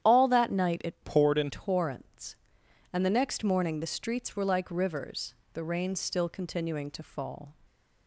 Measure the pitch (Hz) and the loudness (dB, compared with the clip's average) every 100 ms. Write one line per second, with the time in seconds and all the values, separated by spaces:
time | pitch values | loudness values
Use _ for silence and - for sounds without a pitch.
0 | 214 247 262 247 240 190 180 170 170 - | 8 6 6 4 4 2 0 0 -4 -8
1 | - 151 147 147 147 - - 180 160 127 | 0 4 6 4 0 -4 -2 0 0 -4
2 | - _ - - _ _ _ _ _ 180 | -14 _ -18 -18 _ _ _ _ _ 0
3 | 185 220 269 - 208 185 175 156 160 - | 2 2 0 -2 0 2 0 -2 -6 -6
4 | - 240 - - 196 185 180 170 185 156 | -4 -4 -6 -4 0 0 -2 -2 -2 -2
5 | - - - _ _ - 160 175 185 190 | -8 -10 -12 _ _ -10 -4 -4 -2 -4
6 | - 185 170 - 180 180 165 156 143 - | -4 -2 -4 -4 -6 -4 -2 -4 -6 -10
7 | 156 - 131 135 143 - _ _ _ _ | -12 -8 -8 -10 -16 -20 _ _ _ _